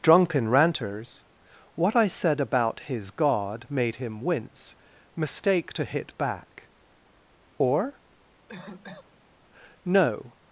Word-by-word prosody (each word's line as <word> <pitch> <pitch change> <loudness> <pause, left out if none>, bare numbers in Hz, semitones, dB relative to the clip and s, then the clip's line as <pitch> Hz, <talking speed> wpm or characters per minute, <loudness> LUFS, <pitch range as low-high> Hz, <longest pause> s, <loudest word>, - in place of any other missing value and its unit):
Drunken 160 -8 +5
ranters 125 -6 +1 0.5
what 180 +7 +1
I 230 -3 +6
said 165 -5 +1
about 120 -3 0
his 110 -8 -6
God 105 -2 -1
made 120 -5 -1
him 115 -4 -8
wince. - - -4 0.4
Mistake 170 +3 +1
to - - -2
hit - - -7
back. - - -6 0.9
Or? 140 - 0 1.9
No. 180 - +2
140 Hz, 95 wpm, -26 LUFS, 115-170 Hz, 1.9 s, I